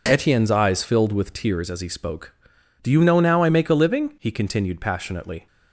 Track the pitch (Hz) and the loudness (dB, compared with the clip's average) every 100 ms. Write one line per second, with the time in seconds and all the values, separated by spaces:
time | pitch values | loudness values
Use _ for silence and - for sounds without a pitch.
0 | - 143 - 123 110 104 104 92 - 117 | 2 2 2 2 2 2 2 0 0 0
1 | 110 101 98 - 113 87 87 90 90 - | 2 0 -4 -4 -4 -2 -4 -8 -10 -8
2 | 85 80 - _ _ _ _ _ 123 147 | -8 -10 -14 _ _ _ _ _ 0 4
3 | 170 170 170 170 165 160 160 151 165 269 | 4 4 4 2 2 2 2 2 2 0
4 | 294 - 117 - 101 107 95 85 - 90 | -4 -6 -8 -4 -4 -2 -4 -4 -6 -6
5 | - 90 - 82 _ _ _ | -6 -10 -10 -14 _ _ _